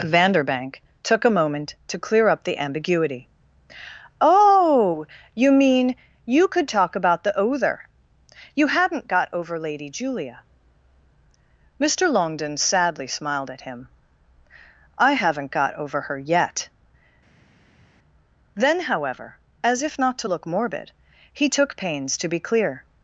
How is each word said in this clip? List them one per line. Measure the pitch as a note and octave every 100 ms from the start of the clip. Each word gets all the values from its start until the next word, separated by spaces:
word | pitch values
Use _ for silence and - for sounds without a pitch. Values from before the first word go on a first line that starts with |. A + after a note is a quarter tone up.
Vanderbank | E3 E3+ F#3+ F3+ C#3 C3 C3+ - _ _
took | - A3
a | A#3+ G3+
moment | G#3 D3 D3+ - -
to | F#3
clear | - A3 G#3+
up | D#3+
the | - -
ambiguity. | C#3+ D3+ D#3 E3+ D#3 B2 - _ _ _ _ - - - - _
"Oh | D4+ F#4+ G#4 G4 E4+ C#4 G3 D#3 D#3 - -
you | - C4+
mean | C4+ C4+ B3+ B3+ B3+ _ _
you | - C4+ F#4
could | F4 D4
talk | G#3 F3
about | G3+ F3+ E3+
the | G#3 -
OTHER. | G#3 C#4 F3+ - - _ _ _ _ - -
You | -
hadn't | D4 D#4 F4+ D#4 -
got | F3+ D#3
over | F3 E3 E3
Lady | D#3+ D3 D3
Julia." | - C4 A#3+ C3+ A#2 _ _ _ _ _ _ _ _ _ _ _ _ _ _
Mister | D4 - F#4
Longdon | A3+ E3 D#3 D3+ D3
sadly | - F#3+ F3 D3+
smiled | C3 - D3+ C#3+ C3+
at | B2+
him. | C3+ B2 B2+ _ _ _ _ _ _ - - _ _ -
"I | B3+
haven't | C4+ F3+ D3+ C#3
got | D#3 C#3
over | - D3 C#3+
her | - C#3
yet!" | C#3 E3+ D3+ - - _ _ _ _ _ _ _ _ _ _ _ _ _ _ _ _ _ _
Then, | - C4 F4
however, | D4+ F#3 C#3+ B2 A2+ - _ _
as | A#3 B3
if | D4+ -
not | C4 B3+
to | A3
look | E3+
morbid, | E3 F3 A#3 - - _ _ _ _
he | - C#4+
took | C#4+ C#4 -
pains | F#3 D3 C3+ -
to | E3+
be | E3+
clear. | - A3+ F#3+ C3 _ _